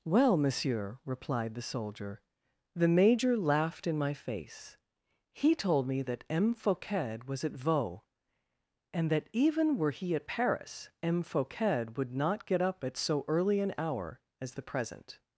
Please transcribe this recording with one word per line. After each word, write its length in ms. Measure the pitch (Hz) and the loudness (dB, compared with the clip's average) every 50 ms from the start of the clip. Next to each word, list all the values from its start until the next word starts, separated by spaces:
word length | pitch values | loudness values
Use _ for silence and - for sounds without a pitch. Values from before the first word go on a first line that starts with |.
| _ | _
"Well, 320 | 160 170 226 277 262 202 | 4 4 6 6 6 6
monsieur," 600 | 156 143 139 131 - - 139 120 110 101 98 117 - _ | 4 4 2 2 0 -2 0 0 0 -2 -4 -8 -10 _
replied 480 | 135 127 - - - 139 120 113 113 110 | -6 -6 -6 -4 -4 -2 -2 -2 -4 -6
the 80 | 120 | -8
soldier, 600 | 113 - - 127 110 104 101 - 104 101 101 - _ _ _ _ _ _ _ _ _ _ _ | -8 -6 -6 -6 -6 -6 -6 -8 -8 -8 -8 -10 _ _ _ _ _ _ _ _ _ _ _
"the 120 | 170 170 | 2 4
major 500 | 170 170 175 190 214 247 220 254 254 247 | 6 6 8 8 6 6 6 4 2 2
laughed 480 | 226 180 147 143 151 160 165 - - - | 2 2 2 4 4 2 0 -4 -4 -4
in 120 | 175 156 | -2 0
my 160 | 151 143 143 147 | 0 0 -2 -2
face. 640 | - - - 113 90 76 - - - - - - _ _ _ _ _ _ _ _ _ _ _ | -4 -6 -6 -6 -6 -8 -10 -16 -18 -18 -18 -20 _ _ _ _ _ _ _ _ _ _ _
He 220 | _ - - 302 330 | _ 0 2 2 2
told 340 | - - 185 165 139 127 | 2 2 2 2 2 2
me 140 | 131 135 135 | 0 -2 -2
that 220 | 131 123 120 - - _ | -2 -4 -6 -6 -4 _
M. 240 | 160 165 202 226 233 | 0 2 2 2 0
Fouquet 680 | - - 208 180 - - - 208 185 143 113 110 113 120 | 0 0 0 0 0 -4 -4 -2 -2 -2 -4 -6 -8 -6
was 180 | 131 135 131 - | -6 -6 -4 -4
at 80 | 147 | -4
Vaux, 520 | - 131 127 160 165 147 120 90 87 104 _ _ _ _ _ _ _ _ _ _ _ _ _ _ _ _ _ _ | -4 -2 0 2 2 2 0 -2 -6 -10 _ _ _ _ _ _ _ _ _ _ _ _ _ _ _ _ _ _
and 180 | - 175 165 156 | -4 -2 0 2
that 180 | 156 151 - - | 0 0 -2 -4
even 460 | - 226 277 320 302 311 320 311 294 | -2 2 2 2 2 2 2 2 2
were 140 | 196 156 147 | 2 0 -2
he 240 | 139 - 190 175 170 | -2 -2 -4 -2 -2
at 120 | 143 - | -2 -4
Paris, 640 | - - - 247 233 127 - - - - - - - _ _ - | -6 -4 0 0 0 0 -2 -4 -12 -14 -16 -16 -18 _ _ -2
M. 180 | 170 170 175 165 | 0 0 0 -2
Fouquet 600 | - - 151 131 - - - 220 208 160 123 117 113 113 | -2 -2 -2 -2 -2 -4 -2 0 2 2 0 -2 -4 -4
would 180 | 139 135 120 123 | -4 -4 -4 -2
not 320 | 131 147 165 208 220 - | -2 0 0 0 -2 -2
get 160 | - 190 175 | -2 0 0
up 220 | 180 190 185 _ - | 0 -2 -2 _ -6
at 120 | 127 - | -6 -6
so 300 | - - - 156 143 - | -4 -2 -2 -2 -2 0
early 320 | - 156 170 180 202 208 202 | 0 0 2 2 2 2 2
an 140 | 202 196 - | 0 -2 -2
hour 440 | - 160 165 139 107 87 80 - - _ _ _ _ | -2 -4 -2 -2 -4 -4 -6 -10 -14 _ _ _ _
as 140 | 135 127 - | -10 -8 -8
the 80 | - | -10
present." 580 | - - - 135 117 - - - - - - - _ _ _ | -10 -6 -4 -4 -4 -4 -8 -14 -16 -20 -20 -20 _ _ _